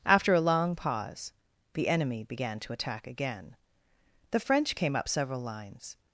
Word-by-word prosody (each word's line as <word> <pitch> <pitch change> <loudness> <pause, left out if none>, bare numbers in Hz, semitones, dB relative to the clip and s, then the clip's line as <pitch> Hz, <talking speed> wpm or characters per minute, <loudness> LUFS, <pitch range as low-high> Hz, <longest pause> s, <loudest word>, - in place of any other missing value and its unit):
After 195 0 +7
a 170 - +7
long 165 +1 +3
pause 135 -10 -4 0.4
the - - -1
enemy 135 -9 +1
began 115 -1 -5
to 115 - -7
attack 115 0 -5
again. 125 -4 -6 0.8
The 230 - +3
French 275 +6 +3
came 150 -7 0
up - - -1
several 135 -3 0
lines. 110 -4 -10
135 Hz, 155 wpm, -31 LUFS, 115-170 Hz, 0.8 s, After